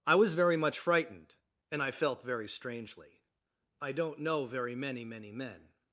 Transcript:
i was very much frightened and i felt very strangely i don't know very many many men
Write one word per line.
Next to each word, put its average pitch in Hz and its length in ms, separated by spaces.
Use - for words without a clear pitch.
i 156 100
was 196 180
very 170 240
much 151 220
frightened 135 580
and 147 120
i 135 80
felt 131 320
very 120 240
strangely 110 760
i 139 100
don't 156 280
know 151 260
very 120 300
many 127 280
many 113 280
men 107 380